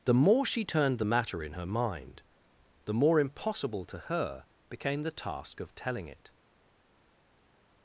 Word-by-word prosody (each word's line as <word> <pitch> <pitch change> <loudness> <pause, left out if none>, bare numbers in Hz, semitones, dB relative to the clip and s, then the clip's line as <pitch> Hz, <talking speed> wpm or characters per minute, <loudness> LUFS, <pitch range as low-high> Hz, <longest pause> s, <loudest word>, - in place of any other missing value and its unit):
The 125 - +5
more 205 - +7
she 230 -4 +1
turned 145 -8 +3
the 110 - +1
matter 110 -6 +1
in 75 -1 -8
her 90 +1 -7
mind, 100 - -3 0.6
the 105 - -3
more 150 +8 +6
impossible 140 - -2
to - - -12
her 65 -1 -2 0.2
became 140 +2 -3
the 160 - -2
task 160 - -8
of - - -9
telling - - -5
it. - - -18
125 Hz, 155 wpm, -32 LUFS, 100-155 Hz, 0.6 s, more